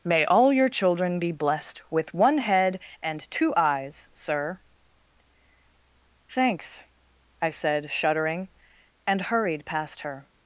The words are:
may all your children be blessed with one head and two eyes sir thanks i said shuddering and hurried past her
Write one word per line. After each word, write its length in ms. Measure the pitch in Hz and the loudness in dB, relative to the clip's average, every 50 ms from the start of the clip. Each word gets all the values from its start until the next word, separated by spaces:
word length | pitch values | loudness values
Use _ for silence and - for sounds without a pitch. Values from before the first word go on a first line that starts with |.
| _ | _
may 220 | 175 170 160 151 | 2 2 2 4
all 260 | - 180 208 247 277 | 4 6 6 6 6
your 180 | 277 262 262 254 | 6 4 4 2
children 500 | 254 - 196 185 175 170 180 180 180 175 | 2 2 2 2 2 2 0 -2 0 -2
be 120 | 175 170 | -2 -4
blessed 520 | 165 151 151 143 151 156 - - - - - _ | -2 0 0 0 0 0 -2 -6 -6 -8 -10 _
with 200 | 160 160 160 - | -2 -2 -2 -2
one 280 | - 170 208 262 302 294 | 0 2 4 4 4 2
head 400 | 240 220 196 185 190 190 185 185 - - - _ - | 0 2 2 2 2 2 -2 -4 -12 -18 -18 _ -8
and 180 | 160 156 151 - - | -8 -8 -8 -10 -8
two 240 | - - 330 320 - | -2 -2 0 0 2
eyes 540 | 170 165 151 143 139 135 139 - - - - | 2 2 2 0 0 -4 -8 -8 -10 -10 -8
sir 480 | - - - - 151 147 143 156 185 185 _ _ _ _ _ _ _ _ _ _ _ _ _ _ _ _ _ _ _ _ _ _ _ _ _ _ _ _ _ _ _ _ _ | -8 -8 -4 -2 -2 -2 -2 -4 -8 -10 _ _ _ _ _ _ _ _ _ _ _ _ _ _ _ _ _ _ _ _ _ _ _ _ _ _ _ _ _ _ _ _ _
thanks 560 | _ - 254 254 254 196 156 - - - - - _ _ _ _ _ _ _ _ _ _ _ | _ -2 0 2 2 0 -2 -4 -6 -6 -8 -8 _ _ _ _ _ _ _ _ _ _ _
i 120 | 170 160 | -4 -2
said 400 | 156 - 175 156 147 151 147 147 | -2 -2 0 0 0 -2 -4 -4
shuddering 580 | - - - 156 156 156 156 156 160 180 190 - _ _ _ _ _ _ _ _ _ _ _ | -4 0 0 0 0 0 -2 -2 -4 -6 -8 -12 _ _ _ _ _ _ _ _ _ _ _
and 160 | 208 196 190 | -2 -2 -2
hurried 420 | 185 - 233 226 220 185 156 147 143 | -2 -2 -2 -2 0 -2 -4 -6 -8
past 380 | - 165 156 156 147 - - | -6 -6 -6 -4 -6 -8 -8
her 260 | - 147 139 135 139 _ _ _ _ | -8 -10 -10 -12 -16 _ _ _ _